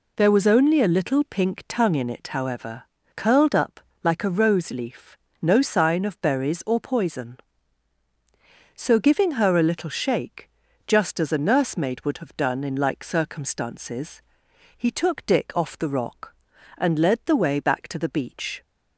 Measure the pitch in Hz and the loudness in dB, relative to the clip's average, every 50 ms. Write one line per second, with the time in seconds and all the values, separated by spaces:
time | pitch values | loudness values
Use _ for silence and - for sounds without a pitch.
0 | _ _ _ - 208 208 208 202 185 208 208 247 269 302 311 311 233 180 170 185 | _ _ _ 2 4 4 4 4 4 6 4 6 6 4 4 4 4 4 2 2
1 | 180 - 262 285 294 _ - - 185 190 185 - - _ - - 233 208 165 139 | 0 0 0 0 0 _ -2 -2 -2 -2 -2 -6 -12 _ 0 0 2 2 2 0
2 | 123 120 120 - - - - 139 131 131 123 120 - 113 113 120 - _ _ _ | -2 -4 -6 -8 -10 -8 -6 -4 -4 -4 -4 -6 -8 -12 -12 -12 -16 _ _ _
3 | _ _ _ - - 214 247 277 302 294 - 170 147 - _ - _ _ _ _ | _ _ _ -2 2 4 4 4 4 4 2 0 0 0 _ -20 _ _ _ _
4 | - 170 165 - - 202 175 190 220 220 208 185 170 - 139 123 120 120 - - | -2 -2 0 0 -2 -4 0 2 2 2 2 2 0 -4 -8 -8 -8 -8 -10 -18
5 | - - - _ _ _ _ _ - 156 214 254 269 - - 196 160 160 165 180 | -20 -20 -20 _ _ _ _ _ 2 4 4 4 2 2 2 2 2 2 2 0
6 | 190 208 175 _ - 156 139 131 131 143 170 - - - 233 233 - - 262 240 | -4 -6 -6 _ -2 -2 0 0 -2 -4 -4 -4 -2 -2 -2 -2 -2 -2 -2 -2
7 | 196 170 - 131 117 117 123 - _ _ _ _ _ _ _ _ _ _ _ _ | -2 -2 -4 -8 -12 -12 -16 -20 _ _ _ _ _ _ _ _ _ _ _ _
8 | _ _ _ _ _ _ _ _ _ _ _ _ _ _ _ - - - 233 220 | _ _ _ _ _ _ _ _ _ _ _ _ _ _ _ -10 0 2 2 4
9 | - 285 302 - 403 359 285 233 220 190 180 170 160 160 170 - - 156 - - | 4 2 4 4 2 0 2 2 2 2 4 4 2 2 0 -4 -8 -10 -8 -6
10 | - 277 254 170 120 - _ - - _ _ _ _ _ _ _ _ - 214 214 | -4 -2 -2 -2 -4 -8 _ -20 -20 _ _ _ _ _ _ _ _ 2 2 2
11 | 190 - - - 165 143 165 139 143 180 240 285 269 - - - 151 131 127 - | 2 0 -2 -4 -2 0 0 0 2 2 2 2 0 -2 -4 -4 -4 -4 -4 -4
12 | _ 151 135 - 170 - - - 151 131 127 131 143 139 135 135 143 135 - _ | _ -6 -6 -6 -12 -16 -6 -4 -2 -2 -2 -4 -4 -4 -2 -2 -2 -2 -2 _
13 | - - - 170 156 - - 160 139 - - - 123 117 113 120 - - 120 120 | -10 -4 -2 -2 -2 -2 -6 -10 -8 -8 -6 -6 -8 -8 -8 -14 -12 -10 -8 -8
14 | 151 - - - _ _ _ _ _ _ _ _ _ _ _ _ - 240 - - | -10 -10 -14 -20 _ _ _ _ _ _ _ _ _ _ _ _ -4 -4 -2 0
15 | - 370 311 - _ - 190 147 - - - 175 160 - - _ - 139 139 135 | -2 -2 -2 -2 _ 0 0 0 0 -2 -4 -4 -4 -4 -6 _ -6 -4 -2 -4
16 | 117 - - _ - - _ _ _ _ _ _ - - - - - 175 165 151 | -4 -6 -10 _ -20 -20 _ _ _ _ _ _ -20 -20 -8 -2 -2 0 2 2
17 | 160 180 226 - _ - 320 247 185 139 143 143 - 147 139 - - - - 151 | 2 2 2 0 _ 0 2 2 2 0 0 0 0 0 -2 -2 -4 -12 -6 -6
18 | 165 160 - 160 127 - _ - - - - - _ _ _ _ _ _ _ | -6 -4 -4 -4 -6 -6 _ -12 -12 -12 -12 -14 _ _ _ _ _ _ _